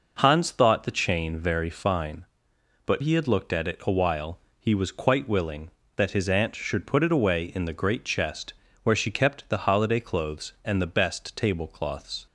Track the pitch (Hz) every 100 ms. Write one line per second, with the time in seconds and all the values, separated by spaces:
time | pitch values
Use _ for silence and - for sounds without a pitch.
0 | _ - 135 160 175 - 120 110 - -
1 | - 87 80 80 82 82 82 - 104 90
2 | 78 80 - _ _ _ _ _ - 95
3 | 147 160 156 101 - 85 85 - - 92
4 | 90 78 78 87 _ _ - 101 95 -
5 | - 135 123 101 80 76 80 _ _ -
6 | 98 104 92 95 110 - - 104 - 139
7 | 165 160 104 85 85 92 82 80 95 123
8 | - - 80 - - - _ _ - 110
9 | 113 - 135 - - 104 - 101 107 117
10 | - 92 78 76 - _ - 98 85 107
11 | 87 - - - 110 85 80 - 73 71
12 | - - -